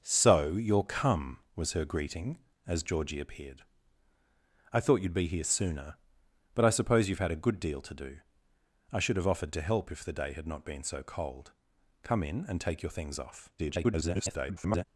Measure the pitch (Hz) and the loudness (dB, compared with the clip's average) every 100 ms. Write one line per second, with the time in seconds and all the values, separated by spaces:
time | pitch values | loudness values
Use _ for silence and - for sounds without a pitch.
0 | - - 120 85 73 95 113 104 98 - | 2 6 8 8 6 0 4 4 2 0
1 | 139 87 67 64 _ - 78 - 76 80 | 2 2 -2 -10 _ -6 -2 -2 -2 -2
2 | 73 82 104 165 _ _ - 85 - 82 | -4 -6 -8 -10 _ _ -4 -4 0 -2
3 | 73 76 71 - 69 65 - _ _ _ | -2 -6 -8 -12 -14 -16 -20 _ _ _
4 | _ _ _ _ _ _ _ 120 131 123 | _ _ _ _ _ _ _ 0 4 4
5 | 92 90 85 87 76 - 95 73 73 - | 4 0 0 -2 0 0 0 -2 -8 -16
6 | _ _ _ _ _ - 113 107 120 117 | _ _ _ _ _ 4 4 4 4 4
7 | 98 90 90 80 120 101 85 69 - 71 | 4 0 0 2 0 0 -4 -4 -8 -12
8 | 67 71 _ _ _ _ _ _ _ 101 | -12 -14 _ _ _ _ _ _ _ -2
9 | - 98 92 90 78 80 76 110 - 80 | 2 2 4 2 -2 -4 0 0 0 -10
10 | - 78 71 71 78 76 - 71 69 69 | -8 -6 -6 -6 -8 -8 -8 -8 -6 -8
11 | - - 76 65 - _ _ _ _ _ | -8 -6 -6 -8 -18 _ _ _ _ _
12 | - 117 73 104 196 87 - 80 87 - | -2 0 0 -4 -4 -2 -2 -4 -6 -6
13 | 76 71 67 - - - 78 87 78 82 | -8 -8 -10 -14 -20 -6 -4 0 0 0
14 | 82 90 - - 67 90 90 90 - | 0 -2 -4 -4 -6 -4 0 -2 -2